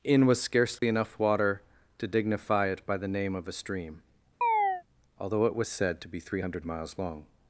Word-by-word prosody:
In 135 -2 +7
was 125 -1 +6
scarcely 120 0 +2
enough 110 -1 0
water 105 -2 +3 0.4
to - - -3
dignify 105 -2 +2
it 95 - -5
by 100 - 0
the 100 +1 -6
name 100 0 -2
of 90 -1 -8
a - - -6
stream, 85 -3 -7 1.2
although 110 +1 +2
it - - -3
was 115 -1 -1
said 90 -7 -1
to - - -12
be - - -9
three 95 -1 -4
hundred 90 -2 -5
miles 80 +1 -7
long. 80 -5 -6
100 Hz, 190 wpm, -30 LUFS, 90-110 Hz, 1.2 s, In